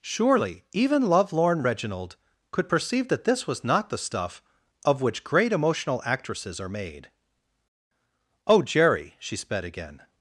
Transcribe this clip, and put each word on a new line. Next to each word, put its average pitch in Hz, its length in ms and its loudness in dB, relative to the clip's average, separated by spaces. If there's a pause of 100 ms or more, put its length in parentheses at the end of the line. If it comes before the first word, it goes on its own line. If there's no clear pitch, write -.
Surely 214 600 0 (100)
even 269 300 2
lovelorn 170 600 4
Reginald 107 560 -2 (340)
could - 180 -2
perceive 240 420 -2
that - 160 0
this 254 220 0
was 123 180 -6
not 165 240 0
the 120 80 -4
stuff - 460 -6 (420)
of 135 160 4
which 120 220 -2
great 214 280 0
emotional 156 540 -2
actresses 110 560 -6
are 95 80 -8
made. 87 420 -10 (1400)
"Oh, 156 160 6
Jerry!" 123 560 2
she - 160 -10
sped 98 300 -6
again. 80 380 -12 (180)